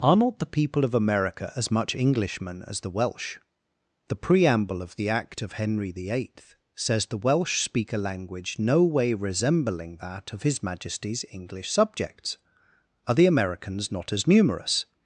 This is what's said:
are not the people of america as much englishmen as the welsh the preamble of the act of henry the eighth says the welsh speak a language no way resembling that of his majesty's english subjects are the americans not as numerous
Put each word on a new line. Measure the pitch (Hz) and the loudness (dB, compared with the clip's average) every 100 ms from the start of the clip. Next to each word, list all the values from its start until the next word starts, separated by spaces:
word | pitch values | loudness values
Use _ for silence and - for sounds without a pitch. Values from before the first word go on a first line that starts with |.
are | 131 | 6
not | 190 247 226 | 6 4 0
the | - | -4
people | - 147 147 | 0 0 0
of | 135 | 2
america | 120 107 104 95 - 95 | 2 2 2 0 -4 -8
as | - 110 | -6 -2
much | 110 110 | 0 -2
englishmen | 131 127 123 98 - 92 90 | 0 2 2 -2 -4 -10 -10
as | - 104 | -10 -8
the | 98 | -6
welsh | 90 117 - - - _ _ _ _ _ _ _ | -2 -2 -2 -12 -12 _ _ _ _ _ _ _
the | |
preamble | - - 185 165 117 101 92 | -6 2 4 6 4 0 -4
of | 90 | -8
the | - 104 | -4 0
act | 110 - - | 0 -2 -10
of | 104 | -8
henry | - 107 107 101 | -4 -2 -2 -4
the | 90 92 | -6 -4
eighth | 123 117 - - _ _ | -4 -4 -14 -20 _ _
says | - - 113 | -8 0 0
the | - 107 | 0 -2
welsh | 120 156 180 - | 2 2 0 -2
speak | - 120 107 | -2 -2 -2
a | 110 | -4
language | 98 95 92 90 90 - | -4 -6 -10 -10 -8 -2
no | 107 151 | 2 4
way | 175 147 123 | 4 2 0
resembling | 107 98 92 120 170 117 87 82 85 | 0 -2 0 2 2 0 -4 -8 -12
that | 90 95 - | -12 -12 -10
of | 104 | -4
his | 147 139 | -2 -2
majesty's | 95 90 85 - 104 117 - | -4 -6 -8 -8 -6 -6 -8
english | 95 90 95 92 | -12 -12 -10 -2
subjects | - 214 - 87 - - - _ _ _ _ _ _ | 2 2 0 -6 -6 -10 -10 _ _ _ _ _ _
are | - | -2
the | 120 180 | 4 6
americans | 147 95 87 - 95 101 | 6 2 -2 -6 -6 -4
not | 95 - | -6 -4
as | 104 | 0
numerous | 156 208 170 82 - - - _ | 6 8 6 2 -2 -4 -4 _